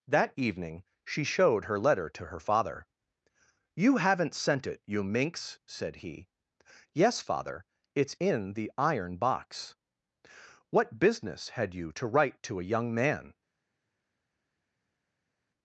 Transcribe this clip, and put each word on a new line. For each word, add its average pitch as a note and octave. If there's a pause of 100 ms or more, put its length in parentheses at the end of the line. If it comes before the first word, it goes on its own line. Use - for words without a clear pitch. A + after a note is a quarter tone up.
That D3+
evening F2+ (220)
she -
showed C3
her G#2
letter G2+
to -
her E2+
father. G#2 (880)
"You A#3+
haven't F3+
sent C#3+
it, E2+
you G#2
minx?" B2
said E2
he. - (640)
"Yes, G#3+
father. C#2 (280)
It's C#3
in A#2+
the G#2+
iron G#2+
box." - (960)
"What G3
business D3+
had G2+
you E2+
to -
write C3
to G2
a F2+
young A2+
man?" A2+ (2250)